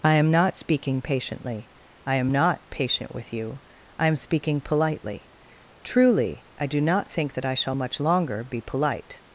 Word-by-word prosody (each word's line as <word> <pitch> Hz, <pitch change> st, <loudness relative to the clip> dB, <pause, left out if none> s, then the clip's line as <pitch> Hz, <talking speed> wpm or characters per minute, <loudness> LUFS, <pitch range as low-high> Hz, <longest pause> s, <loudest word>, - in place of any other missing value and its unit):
"I 155 Hz, 0 st, +6 dB
am 155 Hz, +1 st, +5 dB
not 170 Hz, +3 st, +4 dB
speaking 140 Hz, -4 st, 0 dB
patiently. 125 Hz, -4 st, -4 dB, 0.4 s
I 135 Hz, -, +2 dB
am 130 Hz, 0 st, +1 dB
not 165 Hz, +6 st, +3 dB
patient 130 Hz, -4 st, -1 dB
with 115 Hz, -1 st, -10 dB
you! 110 Hz, +4 st, -6 dB, 0.4 s
I 160 Hz, -, +2 dB
am 160 Hz, -1 st, +4 dB
speaking 150 Hz, +1 st, 0 dB
politely. 155 Hz, +2 st, -2 dB, 0.5 s
Truly, 250 Hz, -3 st, +3 dB, 0.2 s
I 145 Hz, -, 0 dB
do 145 Hz, +1 st, -1 dB
not 175 Hz, +7 st, +1 dB
think 150 Hz, -5 st, -3 dB
that 130 Hz, +1 st, -4 dB
I 130 Hz, -, 0 dB
shall 130 Hz, 0 st, +1 dB
much 130 Hz, -1 st, -2 dB
longer 155 Hz, -, +1 dB
be 125 Hz, -2 st, -6 dB
polite! 140 Hz, +5 st, -3 dB
145 Hz, 175 wpm, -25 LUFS, 130-160 Hz, 0.5 s, I